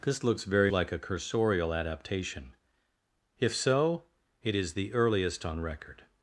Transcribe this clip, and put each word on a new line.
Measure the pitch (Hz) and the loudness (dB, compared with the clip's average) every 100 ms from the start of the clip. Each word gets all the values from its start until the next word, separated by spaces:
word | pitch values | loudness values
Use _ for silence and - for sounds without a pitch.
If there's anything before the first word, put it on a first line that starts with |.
This | - 135 | -2 0
looks | 120 104 | 0 0
very | 98 101 98 | 2 4 6
like | 95 85 | 4 0
a | 85 | -4
cursorial | - 90 - 117 110 92 82 82 | -6 -6 -2 0 2 2 0 0
adaptation; | 82 80 - 98 92 - 65 _ _ _ _ _ _ _ _ _ | -2 -6 -6 -6 -6 -10 -14 _ _ _ _ _ _ _ _ _
if | 117 - | -2 0
so, | 135 131 160 170 _ _ _ _ | 2 4 2 0 _ _ _ _
it | 113 | -2
is | 101 87 | -2 -2
the | 90 98 | -4 -2
earliest | 120 117 101 92 82 | 2 2 4 0 -2
on | 85 80 | -6 -4
record. | 82 78 - - - _ | -6 -8 -14 -20 -20 _